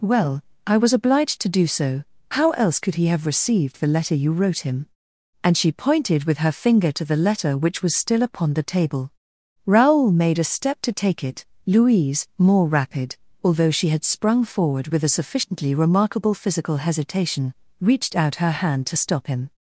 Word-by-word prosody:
"Well, 200 - 0 0.2
I 210 +1 +3
was 235 +2 +3
obliged 265 +4 +2
to 205 - -1
do 180 -1 +2
so, 140 -2 -2 0.3
how 315 +4 +3
else 225 - +1
could 190 -4 -4
he 170 0 +1
have 170 -2 -1
received 150 - 0
the 150 -1 +1
letter 160 +1 0
you 150 +2 0
wrote 185 -1 0
him?" 135 0 -6 0.6
And 175 0 +4
she 165 -1 +3
pointed 250 - 0
with 155 -1 -1
her 160 0 +1
finger 205 0 +2
to 165 - -5
the 155 0 -1
letter 170 -3 0
which 165 +7 -2
was 175 -4 +1
still 230 +1 +1
upon 170 - -2
the 155 - -1
table. 150 -6 -3 0.6
Raoul 250 +4 +5
made 170 -1 +2
a - - +2
step 275 - -2
to 240 - -2
take 195 -6 -2
it; 130 -1 -8 0.2
Louise, 190 - +3
more 190 -1 +5
rapid, 140 -3 -2 0.3
although 165 -3 +2
she 160 +2 +1
had 155 +1 -1
sprung 230 +3 +1
forward 155 -9 -2
with 160 0 -2
a 145 -3 +3
sufficiently 170 - -3
remarkable 200 +6 +2
physical 165 -6 -3
hesitation, 155 -3 -3 0.3
reached 245 +3 +1
out 155 -4 +1
her 170 -1 0
hand 150 -5 -2
to 165 - -2
stop 150 -4 -1
him. 130 -1 -5
170 Hz, 185 wpm, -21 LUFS, 150-205 Hz, 0.6 s, Raoul